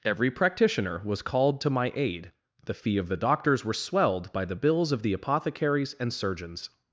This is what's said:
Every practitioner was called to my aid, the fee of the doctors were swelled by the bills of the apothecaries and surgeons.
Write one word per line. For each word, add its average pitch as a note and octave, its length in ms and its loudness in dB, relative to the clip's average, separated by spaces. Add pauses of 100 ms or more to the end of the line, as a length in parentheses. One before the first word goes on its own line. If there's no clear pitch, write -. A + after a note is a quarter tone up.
Every A2 280 2
practitioner C3 720 2
was G#2 160 0
called C3+ 400 2
to D3+ 80 0
my B2+ 260 0
aid, F2+ 360 -4 (340)
the G#2 80 -4
fee G#2 240 0
of F2+ 100 0
the F2+ 100 -2
doctors C#3 460 2
were A2 100 -2
swelled G#2+ 600 0
by F#2+ 120 0
the F2+ 100 -4
bills D#3 400 2
of A2 100 -2
the G#2+ 100 2
apothecaries C#3+ 840 -2
and A#2+ 180 -4
surgeons. F2 580 -6 (220)